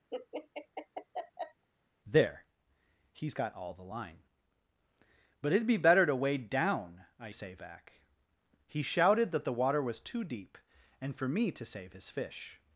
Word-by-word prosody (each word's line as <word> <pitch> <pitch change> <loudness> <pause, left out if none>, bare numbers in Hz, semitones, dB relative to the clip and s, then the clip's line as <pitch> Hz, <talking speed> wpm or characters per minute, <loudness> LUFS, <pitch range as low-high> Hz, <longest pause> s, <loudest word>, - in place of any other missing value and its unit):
"There! - - +4 0.7
He's 150 -3 -6
got - - -3
all 90 0 -10
the 90 - -20
line." 90 - -11 1.2
"But 145 +4 +1
it'd 220 +2 +4
be 235 -2 +4
better 175 +2 +8
to 145 - +2
wade 135 -4 -1
down," 90 +1 -1
I 115 -3 -12
save 95 -5 -8
back. - - -17 0.7
He 150 - -4
shouted 200 - +5
that - - -1
the 130 - -1
water 130 +4 +2
was 120 -5 -3
too 235 -2 -5
deep 120 - -10 0.4
and 135 0 -6
for 135 -2 -3
me 200 - +1
to 115 - -9
save 95 -4 -8
his 95 - -11
fish. - - -8
135 Hz, 145 wpm, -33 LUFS, 105-170 Hz, 1.2 s, better